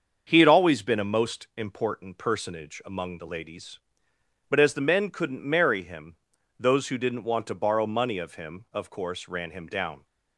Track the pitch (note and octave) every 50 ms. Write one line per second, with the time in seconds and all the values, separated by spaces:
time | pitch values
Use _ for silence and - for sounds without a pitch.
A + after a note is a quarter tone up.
0 | _ _ _ _ _ - D#3+ E3 D#3+ D3+ D3+ F3+ F#3 F3 C#3+ A2+ G#2 A#2+ A#2 G#2
1 | G2+ G2+ G#2 A2 A#2 A2+ - - - _ _ - A2 G2 _ - A#2 G#2+ - -
2 | F#2 F#2+ F2+ - - A#2+ A2 G2+ - F#2+ E2+ E2 D2+ D2 - - - - F#2+ F#2
3 | F#2 F2+ F2 E2 E2+ E2 E2+ E2 D#2+ D#2 E2 E2+ - - - _ _ _ _ _
4 | _ _ _ _ _ _ _ _ _ _ C#3+ C#3 D3 C#3+ - D3+ C#3 D3+ F3 G3
5 | G#3 G3 - - E3+ C#3+ C3 G#2+ F2 C#3 D3+ E3+ F3 C#3+ A2 F#2+ F2 E2+ F2 D#2
6 | D2+ E2+ E2+ _ _ _ _ _ _ _ _ - A#2 B2+ C3+ C#3 B2+ - C3+ A#2+
7 | B2 B2 A#2+ B2 F#2+ A2+ A#2 A2+ G#2+ - G#2 F2 G#2 G#2 G#2+ A2 A2 G#2+ G#2+ A#2
8 | B2 B2 G#2+ F#2 E2+ D#2+ - - E2 D#2+ E2 F#2 - _ - G#2+ F#2 - - G#2
9 | F#2 F2 F2+ - - - F2+ F2 E2+ E2 D#2+ F#2 E2 D2+ G#2 G2 F#2 E2 D2+ C#2+
10 | _ _ _ _ _ _ _